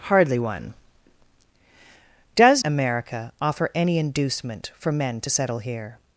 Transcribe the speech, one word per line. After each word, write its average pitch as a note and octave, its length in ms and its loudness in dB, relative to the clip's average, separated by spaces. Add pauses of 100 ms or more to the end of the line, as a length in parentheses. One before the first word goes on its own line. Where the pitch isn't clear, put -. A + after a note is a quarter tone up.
Hardly E3 340 4
one. G#2 340 -6 (1600)
Does B3+ 280 8
America B2 760 -2
offer D3+ 340 -2
any E3+ 240 0
inducement C#3 800 -4
for D#3+ 140 -4
men C3 280 -2
to C3+ 100 -8
settle B2 300 -2
here? A2+ 400 -10 (180)